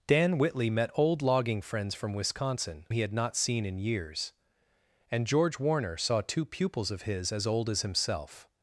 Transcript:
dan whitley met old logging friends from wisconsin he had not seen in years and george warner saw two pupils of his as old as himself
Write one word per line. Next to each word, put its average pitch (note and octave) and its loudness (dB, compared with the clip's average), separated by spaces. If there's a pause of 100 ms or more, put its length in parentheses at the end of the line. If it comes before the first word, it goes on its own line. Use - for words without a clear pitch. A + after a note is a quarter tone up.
dan E3 6
whitley C3 2
met A2+ 2
old D#3 4
logging B2+ 2
friends G2+ -4
from G#2+ -4
wisconsin G2+ -4
he A2+ 2
had G#2 0
not A#2 -2
seen A#2 0
in F#2+ -4
years F#2+ -4 (800)
and A#2 0
george D3+ 2
warner C3+ 0
saw A2 2
two - -2
pupils C#3+ -2
of G2+ -6
his F#2 -2
as G#2+ -2
old A2+ 0
as G#2 0
himself F#2 -4 (160)